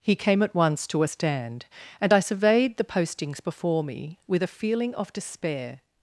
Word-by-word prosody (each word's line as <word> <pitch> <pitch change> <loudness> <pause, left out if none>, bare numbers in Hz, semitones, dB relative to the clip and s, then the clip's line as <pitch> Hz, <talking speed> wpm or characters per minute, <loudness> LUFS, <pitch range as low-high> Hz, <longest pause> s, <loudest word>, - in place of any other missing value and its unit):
He 205 - +4
came 200 +1 +3
at 210 -3 0
once 160 -3 +2
to 155 -1 +1
a - - +2
stand, 135 -7 -3 0.3
and 205 0 +6
I 205 - +9
surveyed 215 +6 +3
the 230 - +1
postings 160 -6 -3
before 165 -1 -2
me 150 +5 -10
with 180 -1 0
a 185 - +1
feeling 230 +5 -3
of 210 - -6
despair. 140 -10 -7
175 Hz, 190 wpm, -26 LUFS, 155-210 Hz, 0.3 s, I